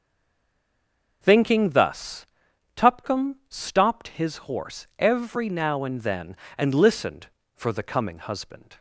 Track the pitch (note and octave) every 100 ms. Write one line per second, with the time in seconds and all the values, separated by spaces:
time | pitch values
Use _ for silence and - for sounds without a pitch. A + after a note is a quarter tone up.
0 | _ _ _ _ _ _ _ _ _ _
1 | _ _ - A3 A3 A3 G3+ B2 E2+ -
2 | - - _ _ _ _ _ - A#3+ -
3 | - C4 C4+ C4+ _ - - G3 G#3 A3+
4 | - - D#3+ - - A2+ - - - -
5 | G#3 B3 A#3 A#3+ A3+ F3 D#3 C#3+ C3+ B2+
6 | A2 F#2 E2+ F#2+ - - C#3 C3+ G#3+ -
7 | F#2 D2 - _ _ _ A#2+ A2 - C3
8 | G#2 E2 - G2+ - - - -